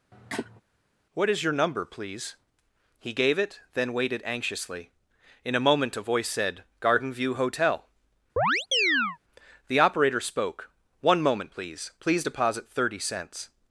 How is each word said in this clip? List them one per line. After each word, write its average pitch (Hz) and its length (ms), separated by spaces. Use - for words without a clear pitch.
"What 196 160
is 180 140
your 160 100
number, 143 320
please?" 104 500
He 120 140
gave 135 260
it, 202 220
then 123 180
waited 123 320
anxiously. 101 680
In 123 100
a 127 120
moment 143 280
a 110 60
voice 117 260
said, 95 380
"Garden 123 320
View 127 220
Hotel." 131 540
The 131 100
operator 147 420
spoke. - 520
"One 170 220
moment, 113 300
please. - 500
Please 170 240
deposit 117 480
thirty 113 300
cents." - 500